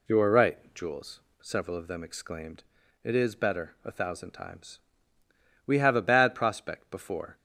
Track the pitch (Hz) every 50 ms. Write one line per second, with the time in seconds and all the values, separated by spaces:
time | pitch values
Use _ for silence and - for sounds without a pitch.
0 | _ - 107 107 104 101 107 123 117 87 - - - - _ - 90 82 71 69
1 | - - - - _ _ _ _ _ - - 104 85 85 87 87 85 87 90 85
2 | 85 82 - - - - 87 80 80 80 80 - _ _ _ _ _ _ _ _
3 | _ - 117 123 123 117 104 - 117 104 92 87 82 - _ _ _ - - -
4 | 98 90 87 - - - - - 92 90 87 - - - - - _ _ _ _
5 | _ _ _ _ _ _ _ _ _ _ _ _ _ - 139 143 139 139 123 117
6 | 95 - 123 127 127 123 - - 120 110 104 - _ - 82 - _ _ - 95
7 | - - 98 80 80 - - _